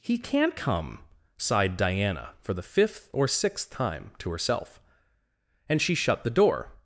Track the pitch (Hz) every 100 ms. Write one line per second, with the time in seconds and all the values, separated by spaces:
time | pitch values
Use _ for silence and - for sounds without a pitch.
0 | - 240 - 277 320 320 - 85 76 55
1 | - - _ _ - 107 98 92 95 95
2 | 101 78 - - - 90 - - 214 -
3 | - 131 135 - 196 - - - 120 78
4 | - - 90 85 - 120 - - _ _
5 | _ _ _ _ _ _ - 151 - 165
6 | - 107 117 117 196 71 - -